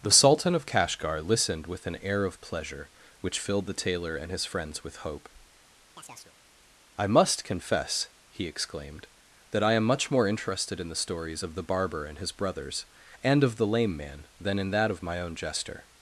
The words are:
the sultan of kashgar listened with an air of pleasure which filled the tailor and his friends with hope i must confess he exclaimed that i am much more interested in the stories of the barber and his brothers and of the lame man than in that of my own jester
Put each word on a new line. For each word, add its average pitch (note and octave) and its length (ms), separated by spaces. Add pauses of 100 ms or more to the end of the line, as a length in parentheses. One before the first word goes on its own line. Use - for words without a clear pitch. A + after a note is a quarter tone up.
the G#2 80
sultan D#3 440
of D#3+ 100
kashgar D#2+ 580
listened F2 440
with F2 180
an E2+ 120
air G2 280
of F2+ 160
pleasure D2+ 480 (320)
which - 180
filled G2+ 280
the G2 60
tailor F2 420
and D#2+ 160
his F#2 140
friends D#2 380
with - 220
hope D2 240 (1700)
i G#2 80
must D3 380
confess - 640 (200)
he F2+ 200
exclaimed - 580 (460)
that G#2+ 100
i G#2+ 120
am A2 100
much B2+ 260
more B2+ 160
interested G2 540
in E2+ 80
the E2 160
stories E2 400
of D#2+ 100
the F2+ 80
barber F2 440
and D2+ 120
his E2+ 140
brothers E2 540 (360)
and C#3 220
of A#2 140
the A2 100
lame A2 280
man C#2+ 300 (140)
than G2 180
in F#2+ 140
that G#2+ 180
of F#2 100
my F2 200
own E2+ 160
jester - 520 (140)